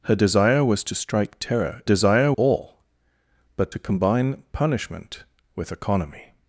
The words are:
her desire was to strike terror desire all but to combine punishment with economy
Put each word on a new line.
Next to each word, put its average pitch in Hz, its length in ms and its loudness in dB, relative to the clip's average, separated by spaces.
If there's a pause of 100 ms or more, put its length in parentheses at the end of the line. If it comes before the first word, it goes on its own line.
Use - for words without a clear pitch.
her 110 100 2
desire 104 500 4
was 110 200 0
to - 100 -8
strike - 420 -4
terror - 460 -4
desire 107 500 4
all 127 520 -2 (720)
but 95 160 -2
to - 100 -10
combine 110 720 0
punishment - 720 -6 (300)
with 87 160 -8
economy 87 640 -4 (140)